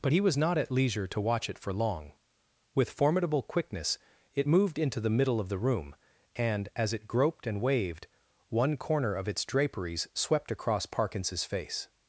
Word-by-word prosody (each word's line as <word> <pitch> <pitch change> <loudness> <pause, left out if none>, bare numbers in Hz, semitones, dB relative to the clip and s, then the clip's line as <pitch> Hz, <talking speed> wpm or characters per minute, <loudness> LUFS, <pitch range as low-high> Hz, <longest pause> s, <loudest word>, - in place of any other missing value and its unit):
But 140 -1 +2
he 175 - +6
was 195 -7 +4
not 160 +3 +3
at 150 -1 0
leisure 125 -6 +2
to 105 - -4
watch 115 +2 +1
it - - -9
for 100 - -5
long. 95 -8 -2 0.6
With - - +3
formidable 155 -1 +2
quickness 100 - -1 0.4
it 140 +1 +1
moved 175 +2 +4
into 135 -6 0
the 110 0 0
middle 120 0 +3
of 100 -2 -4
the 100 - -2
room, 95 - -1 0.4
and, 105 -4 -1
as 115 -1 0
it 110 -1 -6
groped 135 +4 +1
and 105 -3 -2
waved, 115 - 0 0.4
one 130 +6 +2
corner 130 - 0
of 95 +1 -5
its 105 - 0
draperies 95 -12 -1
swept - - +1
across - - -1
Parkins's 90 -2 -1
face. - - -4
115 Hz, 185 wpm, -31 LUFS, 100-145 Hz, 0.6 s, he